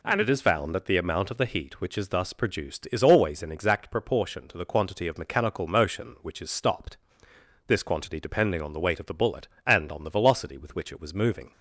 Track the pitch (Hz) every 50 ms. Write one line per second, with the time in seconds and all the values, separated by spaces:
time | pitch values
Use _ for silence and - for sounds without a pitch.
0 | - - 202 196 107 113 139 131 - 104 82 76 73 78 82 95 - - 95 87
1 | 87 87 82 90 98 95 117 - - 117 - 92 71 67 - - 98 90 - 107
2 | 101 - - 90 92 - - - 123 101 - 80 71 67 - - - - - 107
3 | 117 143 175 151 95 76 76 - 87 80 80 78 - 107 104 - - - - 113
4 | - - 131 117 98 - - - 64 - - 87 87 - - 110 101 92 - -
5 | 87 82 78 - 80 - - 127 117 110 - - 90 82 92 113 113 95 - -
6 | - - - - - 82 - - 85 - - - - 123 - - - - - _
7 | _ _ _ _ - - - - _ _ _ _ _ - 117 - - - 85 78
8 | - - - 78 - - - 107 110 104 90 82 76 73 76 78 85 90 82 -
9 | - - 80 - 117 113 69 67 - - _ _ _ 123 117 92 76 76 78 76
10 | 76 78 - 104 113 131 131 - - 71 69 69 73 - - 87 80 - - -
11 | 80 73 78 98 107 120 98 - 62 65 _ _